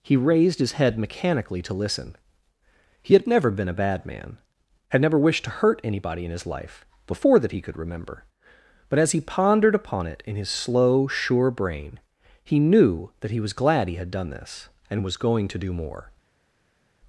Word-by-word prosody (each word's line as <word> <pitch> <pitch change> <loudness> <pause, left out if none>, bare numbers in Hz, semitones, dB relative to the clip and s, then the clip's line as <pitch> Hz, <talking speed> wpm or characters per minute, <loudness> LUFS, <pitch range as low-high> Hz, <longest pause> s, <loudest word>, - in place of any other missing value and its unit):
He 140 - +3
raised 165 +6 +3
his 130 -4 0
head 125 -6 +1
mechanically 110 - -3
to - - -8
listen. 105 +2 -5 0.9
He - - +1
had 195 +3 +7
never 235 - +3
been 100 -2 -4
a 90 +3 -3
bad 95 -2 -2
man; - - -14 0.5
had 130 - +3
never 155 +1 +4
wished 155 +2 +3
to - - -9
hurt 220 +1 +3
anybody 90 -6 -6
in 85 - -9
his 85 +1 -10
life - - -11 0.2
before - - +4
that - - -4
he - - -7
could - - -13
remember; 85 +1 -11 0.6
but 135 - 0
as 160 -1 +4
he 165 - 0
pondered 215 +6 +3
upon 95 - -4
it 80 - -13
in 105 -2 -8
his 100 -2 -6
slow, 125 +2 +2
sure 130 -1 +1
brain, 85 - -7 0.4
he 150 - +1
knew 145 - +4
that 110 - -7
he 115 +1 -3
was 105 -2 -5
glad 140 -2 +2
he 90 - -6
had 90 0 -9
done 90 -4 -7
this, - - -14 0.2
and 100 0 -4
was 95 -1 -5
going 115 -4 0
to - - -8
do 95 -2 -6
more. 80 -4 -10
110 Hz, 195 wpm, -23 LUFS, 95-155 Hz, 0.9 s, had